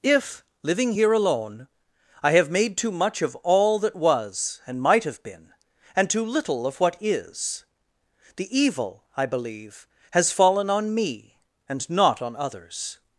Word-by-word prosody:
If, 280 -1 +2 0.2
living 225 - 0
here 215 +1 +3
alone, 125 - 0 0.5
I 145 +1 +3
have 175 0 +6
made 200 +2 0
too 230 -2 0
much 185 +2 -2
of 155 - -2
all 200 +5 +3
that 215 0 -2
was 105 - 0
and 125 0 -7
might 225 +11 +5
have - - -8
been, 80 -4 -17 0.5
and 190 -1 +3
too 220 +3 +1
little 230 - -2
of 135 - -8
what 175 -1 +2
is, 215 -1 -4 0.7
the 185 +1 -7
evil, 275 -3 0
I 135 - +1
believe, 110 -5 -9 0.2
has 175 -1 +4
fallen 195 +1 +4
on 215 +2 0
me, 205 - -4 0.3
and 135 +3 -6
not 185 -6 +3
on 120 -1 -7
others. 130 -12 -8
180 Hz, 160 wpm, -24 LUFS, 130-215 Hz, 0.7 s, have